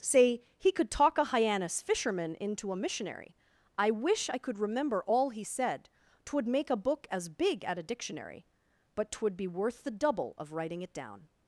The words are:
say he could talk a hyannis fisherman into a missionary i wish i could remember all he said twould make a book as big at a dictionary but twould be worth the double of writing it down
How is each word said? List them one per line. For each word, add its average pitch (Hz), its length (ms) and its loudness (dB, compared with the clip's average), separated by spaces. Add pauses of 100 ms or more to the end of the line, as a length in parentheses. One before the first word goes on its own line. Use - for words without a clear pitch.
say 247 420 6 (140)
he 381 140 4
could 277 200 0
talk 294 280 4
a 294 80 4
hyannis 208 560 2
fisherman 180 540 0
into 208 360 -4
a 185 60 -2
missionary - 580 -6 (420)
i 214 140 4
wish 277 380 0
i - 80 -2
could 247 200 -4
remember 214 460 0
all 254 260 2
he 214 140 -8
said 196 460 -4 (360)
twould 277 220 0
make 262 220 0
a 254 80 2
book 269 340 -2
as 175 180 -4
big 302 360 0
at 180 140 -2
a 170 40 -8
dictionary 147 600 -10 (500)
but 214 160 -2
twould 202 260 -2
be 190 100 -2
worth 190 360 -4
the 277 80 -4
double 202 460 0
of 151 160 -10
writing 165 280 -4
it 180 120 -10
down 120 360 -12 (180)